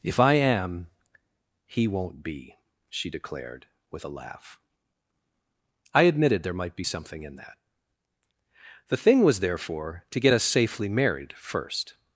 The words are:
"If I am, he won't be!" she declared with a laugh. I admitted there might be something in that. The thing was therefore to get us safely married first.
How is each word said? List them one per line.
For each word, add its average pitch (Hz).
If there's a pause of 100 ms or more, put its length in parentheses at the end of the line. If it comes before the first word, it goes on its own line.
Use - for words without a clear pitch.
"If -
I 135
am, 95 (760)
he 117
won't 92
be!" 71 (320)
she -
declared 64 (220)
with -
a 73
laugh. - (1300)
I 147
admitted 147
there 92
might 90
be 92
something 80
in 71
that. - (1300)
The 127
thing 254
was 131
therefore 82
to 127
get 131
us 117
safely 110
married 98
first. - (180)